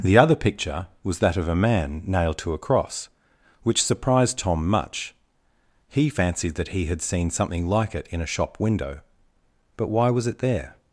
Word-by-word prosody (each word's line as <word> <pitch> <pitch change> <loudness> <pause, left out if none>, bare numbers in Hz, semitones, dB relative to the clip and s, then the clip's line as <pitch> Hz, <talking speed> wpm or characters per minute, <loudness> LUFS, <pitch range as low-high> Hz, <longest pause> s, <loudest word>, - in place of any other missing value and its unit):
The 95 +4 +6
other 155 +4 +9
picture 105 -7 -2 0.2
was 90 -4 -3
that 100 -5 +3
of 85 -3 -1
a 85 - 0
man 90 -7 +1
nailed 85 -4 0
to 85 - -4
a - - -4
cross, - - -1 0.5
which 115 - +4
surprised 130 -1 +2
Tom 85 -7 0
much. 105 +1 -1 0.7
He 145 +2 +2
fancied 90 - -1
that - - -4
he 95 -2 -2
had 85 0 -4
seen 85 -1 -1
something 85 -2 -1
like 110 +3 +1
it - - -7
in 85 - -5
a 80 - -5
shop - - -3
window. 95 -10 -1 0.7
But - - -3
why 115 +3 +3
was 120 -1 +1
it 120 - -3
there? 125 -2 -2
95 Hz, 185 wpm, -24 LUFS, 85-115 Hz, 0.7 s, other